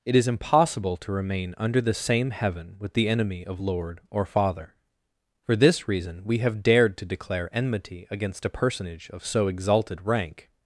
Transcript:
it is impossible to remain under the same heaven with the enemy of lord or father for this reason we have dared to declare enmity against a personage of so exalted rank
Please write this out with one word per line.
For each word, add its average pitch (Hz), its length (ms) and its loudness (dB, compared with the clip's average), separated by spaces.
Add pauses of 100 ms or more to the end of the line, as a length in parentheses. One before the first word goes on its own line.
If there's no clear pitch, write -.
it 127 120 0
is 120 120 6
impossible 120 680 2
to - 140 -8
remain 95 460 -2
under 117 220 0
the 117 140 0
same 123 380 0
heaven 90 480 -4
with 101 160 -10
the 113 120 2
enemy 104 380 -2
of 92 140 -8
lord 87 500 -4
or 104 160 0
father 98 480 0 (680)
for 120 120 2
this 143 320 6
reason 90 380 -4
we 117 140 0
have 110 240 -2
dared 113 340 6
to 90 140 -10
declare 90 440 -6
enmity 107 540 -4
against 101 360 -6
a - 100 -4
personage 90 560 -4
of 92 120 -14
so 104 240 0
exalted 95 540 0
rank 95 480 -4 (160)